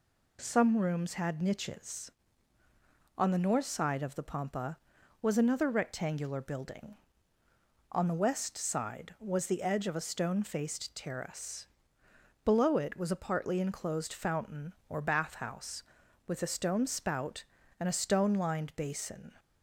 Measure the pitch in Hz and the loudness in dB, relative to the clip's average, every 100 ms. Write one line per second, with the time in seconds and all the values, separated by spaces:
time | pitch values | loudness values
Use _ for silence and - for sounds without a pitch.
0 | _ _ _ - - 240 233 220 185 175 | _ _ _ -14 2 6 6 6 2 2
1 | 175 - 170 160 185 202 - - - - | -2 -2 -2 0 0 0 -4 -10 -10 -12
2 | - _ _ _ _ _ _ _ _ _ | -12 _ _ _ _ _ _ _ _ _
3 | _ - 190 180 185 240 277 - 151 139 | _ 0 2 4 4 2 2 -2 0 0
4 | 143 - 147 151 139 135 127 165 _ _ | -2 -6 -6 -6 -4 -4 -4 -6 _ _
5 | _ _ 220 214 233 262 294 226 - - | _ _ 2 6 6 4 2 2 0 -2
6 | 160 151 143 139 135 135 135 - - 208 | -2 -2 -2 -4 -4 -8 -8 -12 -14 -18
7 | _ _ _ _ _ _ _ _ _ - | _ _ _ _ _ _ _ _ _ 2
8 | 175 170 208 277 - - - 147 107 120 | 2 4 2 2 -6 -4 -2 -2 -2 -6
9 | 170 - 220 185 - 185 185 208 202 160 | -14 -12 -2 0 2 0 2 0 0 -4
10 | - - 175 190 208 156 151 - - - | -4 -2 0 2 0 -4 -4 -6 -10 -10
11 | - 127 - - - - - _ _ _ | -8 -8 -8 -12 -12 -12 -14 _ _ _
12 | _ - _ _ - 220 285 269 147 - | _ -20 _ _ 4 6 6 4 0 -4
13 | 170 180 - 185 - 180 185 - 175 156 | -2 -2 0 0 2 0 0 -2 -2 -2
14 | 160 - 185 160 - 151 151 - _ 156 | -4 -4 -2 -2 -4 -10 -10 -14 _ -4
15 | 151 151 156 - 117 131 - - - - | 0 0 0 -6 -8 -8 -12 -12 -14 -20
16 | _ _ - 170 175 - 175 196 262 - | _ _ -6 -4 -2 -2 0 2 0 -2
17 | - 139 143 - - _ _ _ 180 - | -2 -2 -4 -8 -18 _ _ _ -2 -2
18 | - 196 202 202 170 160 151 - 147 143 | 4 4 6 4 2 0 -4 -4 -4 -4
19 | - - - - _ _ | -8 -10 -14 -20 _ _